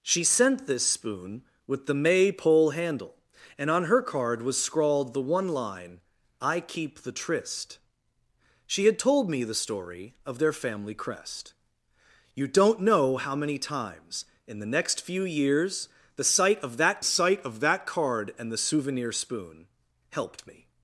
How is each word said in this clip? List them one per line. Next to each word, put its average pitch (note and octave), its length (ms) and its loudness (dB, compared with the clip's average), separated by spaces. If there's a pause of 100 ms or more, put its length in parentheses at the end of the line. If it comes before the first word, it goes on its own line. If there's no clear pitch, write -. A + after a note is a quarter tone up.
She E3+ 200 0
sent B3+ 420 4
this B2+ 200 0
spoon G#2 580 -4 (240)
with C#3 180 -4
the D3 80 -2
May F3+ 380 4
pole D#3+ 400 6
handle, D3 440 -4 (420)
and D3 120 -2
on E3+ 160 2
her A3+ 160 4
card A#2+ 400 -2
was B2+ 200 -2
scrawled C#3+ 520 0
the C3+ 80 -2
one F3+ 280 0
line, F#2+ 500 -6 (420)
'I D#3+ 200 0
keep E3 400 -8
the B2+ 100 -8
tryst.' - 640 -6 (880)
She - 200 -2
had A3 120 6
told C4 320 2
me C3+ 140 0
the A2 100 -4
story F#2+ 640 -8 (100)
of B2 140 -10
their D#3 140 2
family G#2+ 420 -8
crest. - 580 -12 (800)
You C#3 140 -4
don't G3+ 320 6
know E3+ 380 4
how C3+ 180 -4
many D3 240 -4
times G2 640 -8 (240)
in G#2+ 120 -12
the G#2 60 -8
next C#3 360 -2
few F#3 240 -4
years D3+ 640 0 (260)
the C#3+ 80 -6
sight G3 380 4
of A#2 160 -8
that E3+ 260 2
sight F#3 400 2
of A2 180 -10
that E3+ 280 0
card B2 500 -2
and A2+ 140 -8
the A2 60 -4
souvenir C3 560 -2
spoon E2+ 540 -8 (440)
helped - 340 -8
me. - 220 -20 (160)